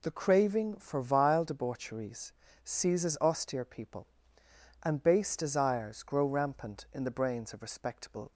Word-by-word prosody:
The 160 - -3
craving 205 +4 +3
for 140 -3 -5
vile 140 +5 +4
debaucheries 120 -6 -7 0.3
seizes 175 -4 +1
austere 150 -5 0
people 115 -3 -14 0.8
and 150 -4 -1
base 190 +4 +4
desires 135 -8 -1
grow 140 0 +1
rampant 140 -7 -4
in 135 - -6
the 130 - -3
brains 120 -3 -3
of - - -15
respectable. - - -9
140 Hz, 130 wpm, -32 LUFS, 125-165 Hz, 0.8 s, vile